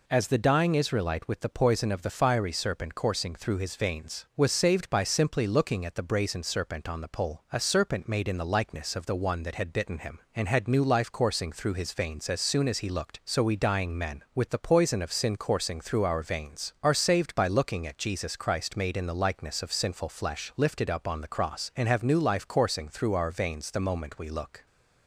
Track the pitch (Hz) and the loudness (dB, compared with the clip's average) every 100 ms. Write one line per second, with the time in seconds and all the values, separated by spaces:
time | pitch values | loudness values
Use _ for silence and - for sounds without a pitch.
0 | _ 127 - 127 135 147 170 151 147 117 | _ 0 2 2 4 4 4 2 2 0
1 | 85 82 - 110 - - 123 113 110 95 | 0 -2 -4 -4 -6 2 4 4 2 -2
2 | 104 - 131 120 95 - 107 87 82 - | -4 2 4 4 0 -2 -2 -4 -6 -2
3 | 117 98 90 82 - 95 92 - 101 78 | -2 0 -4 -4 -2 -2 -2 -2 -2 -2
4 | 78 - - - 139 - 175 185 - 107 | -8 -12 -10 2 2 4 4 2 2 0
5 | 95 - 156 - 104 120 - 98 85 - | 2 2 2 2 2 2 2 -2 -4 -6
6 | 87 104 101 90 - 104 87 80 82 82 | -2 0 0 -2 -2 -4 -4 -6 -6 -6
7 | 80 - 87 76 _ - - 190 202 107 | -6 -4 -4 -4 _ -2 2 2 2 -2
8 | 98 107 101 90 85 104 - 78 - 92 | -2 0 0 -2 2 0 0 -8 -6 -6
9 | 85 92 95 85 82 - 87 107 - 82 | -2 0 0 0 -4 -4 -2 -2 -4 -6
10 | 76 78 _ - 98 131 107 135 135 120 | -8 -12 _ -4 0 0 4 2 4 2
11 | 113 - 117 - 85 - 110 92 85 - | 2 0 0 2 -4 -2 -2 -2 -4 -2
12 | 85 78 - 90 - 143 139 107 98 90 | -4 -4 -6 -2 0 2 2 0 -2 -2
13 | - - - - 110 104 107 98 90 85 | -4 -12 -4 2 2 2 2 2 0 -2
14 | 80 69 - 127 117 - - 170 175 107 | -4 -6 -6 -2 -2 -2 4 4 4 0
15 | 85 - 117 101 - 101 - 82 - 117 | -2 -2 -2 -2 0 0 0 -6 -2 0
16 | 95 82 78 85 73 73 - _ 147 147 | 2 0 -2 -6 -6 -10 -10 _ 2 2
17 | - 175 165 - 92 104 135 90 80 - | 4 2 2 2 4 4 2 -4 -6 -4
18 | 110 92 82 - - 85 - 101 92 98 | -4 -2 -6 -4 -2 -2 -2 -2 0 0
19 | 90 85 95 - 78 - 80 - 101 - | -2 0 0 0 -6 -6 -4 -2 -2 -2
20 | 78 - 87 76 - - 151 - 98 85 | -8 -4 -6 -6 -8 0 0 0 -2 -2
21 | 95 78 76 - 85 - - - 117 120 | -2 -4 -4 -2 -2 -2 -8 -2 2 2
22 | 120 160 139 98 - 143 113 - 76 - | 4 2 4 0 0 2 2 0 -6 -2
23 | 117 95 82 82 90 78 - 101 95 87 | 0 2 0 0 -2 -2 -6 -2 0 -2
24 | 76 - 80 78 76 - _ _ _ _ | -4 -10 -6 -6 -6 -14 _ _ _ _